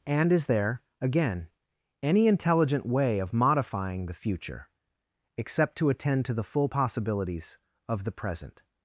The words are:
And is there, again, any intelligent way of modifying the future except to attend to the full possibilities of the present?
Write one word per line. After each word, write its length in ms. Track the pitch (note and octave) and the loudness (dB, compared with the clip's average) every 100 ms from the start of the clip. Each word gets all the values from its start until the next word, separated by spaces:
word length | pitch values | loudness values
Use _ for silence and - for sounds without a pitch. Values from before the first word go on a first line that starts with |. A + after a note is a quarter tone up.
And 260 | - D3 E3+ | 0 2 4
is 160 | F3 C#3 | 2 2
there, 340 | A2+ G#2 B2 _ _ | 2 2 -4 _ _
again, 480 | C3 D3 D3 F2+ E2 _ _ _ _ _ | 0 0 0 -2 -8 _ _ _ _ _
any 260 | C#3 G3+ A3+ | 2 4 4
intelligent 580 | G3+ E3+ E3 D3+ C#3+ A2+ | 4 4 4 4 2 0
way 340 | B2+ C3+ G#2 | 0 2 0
of 140 | F#2 | 0
modifying 720 | A#2 B2+ D3 B2 G2+ F#2+ F#2 F2+ | 2 2 2 -2 -4 -4 -4 -6
the 80 | |
future 560 | F2+ A2 F#2 - A#1 - _ _ _ _ _ _ - | -4 -4 -4 -6 -12 -16 _ _ _ _ _ _ -8
except 400 | A2+ - D3+ - | -4 0 0 2
to 120 | D#3 | 0
attend 380 | C3 D3 C3+ B2+ | 2 0 0 0
to 80 | |
the 80 | A2+ | -4
full 260 | G#2 D3 C#3+ | -2 -2 0
possibilities 920 | C#3+ B2+ - G#2+ G2+ F2+ E2+ - - _ _ - | 0 -2 -2 -2 -2 -2 -4 -8 -12 _ _ -6
of 180 | A2 G2+ | -4 -4
the 60 | |
present? 540 | - G#2 E2+ - _ _ _ | -6 -6 -6 -8 _ _ _